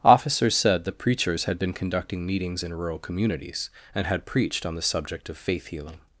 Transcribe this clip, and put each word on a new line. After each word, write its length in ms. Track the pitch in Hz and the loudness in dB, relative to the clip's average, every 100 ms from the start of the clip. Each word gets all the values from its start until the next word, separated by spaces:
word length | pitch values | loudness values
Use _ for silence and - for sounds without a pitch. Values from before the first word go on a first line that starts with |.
Officers 520 | - 127 147 - 117 | 10 8 6 2 2
said 280 | - 110 90 | 4 4 2
the 80 | 85 | -2
preachers 520 | - 123 123 - 82 | -2 0 0 0 -2
had 140 | - 90 | -2 -2
been 140 | 92 | -2
conducting 520 | - 92 90 - 90 | -2 -2 -2 -4 -6
meetings 380 | 87 95 90 90 | -2 -2 -2 -4
in 100 | 85 | -6
rural 240 | 82 85 80 | -4 -6 -6
communities 720 | - 90 110 80 - - - - - | -6 -2 0 -2 -6 -8 -10 -12 -8
and 140 | 101 92 | -4 -2
had 180 | 87 | -2
preached 400 | - 135 85 - | 0 0 0 -2
on 100 | 87 | -4
the 60 | 82 | -2
subject 480 | - 85 73 82 - | -2 -2 -4 -10 -10
of 80 | 78 | -6
faith 300 | - 87 - | -4 -4 -4
healing. 340 | 80 69 - _ _ | -10 -10 -14 _ _